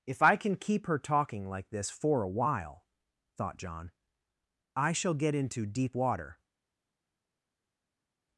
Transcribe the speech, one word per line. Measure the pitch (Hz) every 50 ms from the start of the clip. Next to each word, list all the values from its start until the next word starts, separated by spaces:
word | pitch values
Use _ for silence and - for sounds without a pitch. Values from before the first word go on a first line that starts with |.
| _
"If | - - -
I | 156 160 208
can | 202 - 214 185
keep | - - - 214 202 208
her | 175 160 135
talking | - - 151 147 147 - 120 101 95 95
like | 95 95 95 _
this | - 104 98 -
for | - - - 151 151 127 101
a | 92
while," | 92 113 135 151 139 104 82 73 71 - _ _ _ _ _ _ _ _ _ _ _
thought | - 110 90 -
John, | - - 90 82 82 85 90 _ _ _ _ _ _ _ _ _ _ _ _ _ _ _ _ _
"I | 135 143 160 170
shall | - - 190 165
get | 139 151 151 147
into | 147 135 120 - 120 107
deep | 101 101 131 131 123 -
water!" | 123 127 127 110 87 76 69 76 _ _ _ _ _ _ _ _ _ _ _ _ _ _ _ _ _ _ _ _ _ _ _ _ _ _ _ _ _ _ _ _ _ _ _ _ _ _ _ _